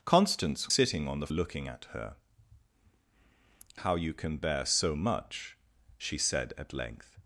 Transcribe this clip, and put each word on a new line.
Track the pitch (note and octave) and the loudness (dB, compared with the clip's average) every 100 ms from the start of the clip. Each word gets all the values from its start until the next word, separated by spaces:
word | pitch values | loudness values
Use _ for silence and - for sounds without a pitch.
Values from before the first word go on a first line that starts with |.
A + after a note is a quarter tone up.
Constance | - F3 G3+ - E2+ C2+ - | 8 8 8 2 0 -2 0
sitting | - B2+ E2 C#2+ | 4 4 2 -2
on | C#2+ | -4
the | D2 | -2
looking | D#2+ E2 D#2 C2+ | -2 -2 -4 -8
at | B1 - | -10 -10
her. | A1+ G#1+ - _ _ - - _ _ _ _ _ _ _ _ _ _ - - | -8 -8 -12 _ _ -20 -20 _ _ _ _ _ _ _ _ _ _ -20 -4
"how | F#2+ F2 | 0 2
you | E2 | 0
can | D#2 D#2+ D2+ | -2 -4 -2
bear | D#2+ C#2+ B1+ | 0 0 0
so | - F2 | 2 2
much," | D2 G#2 G2+ - - - - _ _ - - | 0 0 -2 -6 -12 -12 -16 _ _ -20 -10
she | - - | -6 -2
said | - C#2 B1 - | 0 0 -2 -8
at | D2 | -8
length. | C2+ A#1 A1+ - - | -6 -6 -10 -18 -20